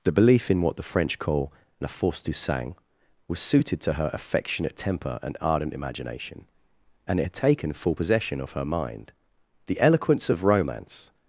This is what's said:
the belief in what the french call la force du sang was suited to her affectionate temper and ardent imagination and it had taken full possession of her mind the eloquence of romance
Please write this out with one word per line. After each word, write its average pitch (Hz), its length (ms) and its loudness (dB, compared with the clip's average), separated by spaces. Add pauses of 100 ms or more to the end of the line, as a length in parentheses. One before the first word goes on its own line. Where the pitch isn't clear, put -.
the 90 80 2
belief 117 380 6
in 90 140 2
what 85 140 0
the - 120 -12
french 80 300 0
call 71 340 -2 (260)
la 69 80 -6
force - 340 -4
du 80 120 -4
sang 64 400 -4 (540)
was 87 120 -4
suited 135 420 2
to 78 120 -2
her 76 200 -2
affectionate - 640 -4
temper 85 460 -4
and 65 180 -8
ardent 76 340 0
imagination 64 720 -10 (600)
and 90 140 2
it 76 60 0
had 90 100 -4
taken 135 400 2
full 82 220 0
possession 85 480 0
of 65 120 -10
her 69 120 -4
mind 64 480 -6 (540)
the - 120 -2
eloquence 151 500 4
of 87 140 2
romance 90 680 2 (180)